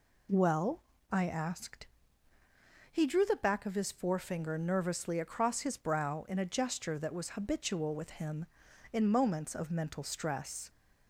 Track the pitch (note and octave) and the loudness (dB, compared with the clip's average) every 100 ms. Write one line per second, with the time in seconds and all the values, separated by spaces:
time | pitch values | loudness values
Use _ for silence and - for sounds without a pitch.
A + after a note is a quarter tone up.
0 | _ _ - G3 F3+ D#3 G3 E4 _ _ | _ _ 2 4 6 4 0 -4 _ _
1 | _ F#3+ F3 D#3+ D#3+ F3 - - - _ | _ 0 0 -2 -4 -6 -12 -16 -20 _
2 | _ _ _ _ _ _ _ - - - | _ _ _ _ _ _ _ -20 -6 2
3 | D4 F4 G4+ G#4 G3+ G#3 G#3 G3 F#3+ - | 4 6 4 4 2 0 -2 -2 -4 -2
4 | F3+ F#3 - E3+ D#3+ D#3+ E3+ F#3+ F3+ E3+ | 0 0 -2 -4 -2 -2 2 2 2 -2
5 | - E3+ D#3+ - A#3 - C#4+ - - D#3 | -2 -2 -2 0 0 2 -4 -4 0 0
6 | D3 D#3 - F#3+ F#3 - B3+ - - D3+ | 0 -4 -4 -2 -2 -2 -2 -2 -4 -4
7 | D#3 E3 - - G#3 D#4 - F3 D#3 D3+ | -4 -4 -6 -6 -2 -2 -2 -2 -2 -2
8 | D#3+ - D#3 D3+ E3+ _ - - - A3+ | -8 -6 -4 -4 -8 _ -20 -20 -6 2
9 | G#3 A#3 C4 D#3 D#3 - D#3+ E3+ D#3+ - | 4 6 4 2 -4 -6 -2 -2 -2 -6
10 | C#3+ - D#3+ C3+ - - - _ _ _ | -8 -4 -2 -2 -6 -10 -12 _ _ _